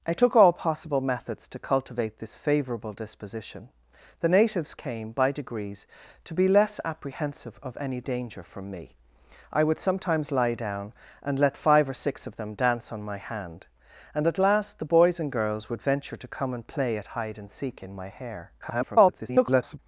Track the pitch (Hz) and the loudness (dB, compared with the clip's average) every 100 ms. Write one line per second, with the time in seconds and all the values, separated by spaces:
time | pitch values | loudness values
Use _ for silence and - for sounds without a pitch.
0 | - 170 240 233 185 170 170 151 151 143 | -4 2 6 10 8 8 -2 -2 -2 -2
1 | 131 123 - 110 - - - 135 - 120 | 0 -4 -4 -8 -8 -10 0 0 0 -4
2 | 110 _ 110 - - 147 127 117 110 101 | -4 _ -10 -4 0 0 0 -6 -6 -8
3 | 110 - 101 110 - - 117 _ _ - | -10 -8 -8 -8 -10 -12 -16 _ _ -20
4 | - _ 165 185 220 190 151 - 143 113 | -20 _ 4 4 4 0 -6 -8 -8 -6
5 | 110 117 131 143 127 113 101 101 - - | -6 0 0 0 -6 -6 -6 -10 -16 -20
6 | - - - 165 185 202 208 - 165 156 | -20 -16 -6 0 6 6 4 -2 -6 -6
7 | 143 - 147 - 120 - 135 - 139 127 | -10 -4 -4 -4 -12 -10 -12 -6 -6 -4
8 | 131 123 123 98 87 104 98 92 69 _ | -4 -4 -6 -10 -12 -10 -8 -8 -12 _
9 | _ _ _ - - 147 156 156 - 190 | _ _ _ -20 -4 0 2 2 0 0
10 | 190 160 143 135 120 117 110 101 101 - | 0 -2 0 0 0 0 -4 -4 -8 -14
11 | - - 143 139 143 - 160 151 135 131 | -20 -10 -4 2 2 2 6 6 6 0
12 | 147 - - - 107 104 127 120 - 110 | -2 -2 -8 -8 -10 0 0 0 -4 -8
13 | 104 101 - 110 87 82 - _ _ - | -8 -8 -8 -8 -8 -12 -20 _ _ -20
14 | - 151 156 160 190 208 202 - 156 165 | -8 -2 0 2 2 2 -2 -8 4 6
15 | 175 170 147 123 107 107 - 117 - 139 | 6 4 -4 0 -2 -2 -4 -4 0 -2
16 | - 113 - - 131 123 - - 127 107 | -4 -12 -12 -6 -6 -6 -8 -4 -2 -2
17 | - 123 110 107 101 - 135 - 95 98 | -4 -6 -6 -8 -10 -6 -6 -8 -12 -10
18 | 95 - 123 95 85 _ - 120 - 214 | -12 -10 -10 -10 -14 _ -6 -6 2 6
19 | 190 - 113 127 233 131 - 139 | 6 4 0 0 4 2 2 -12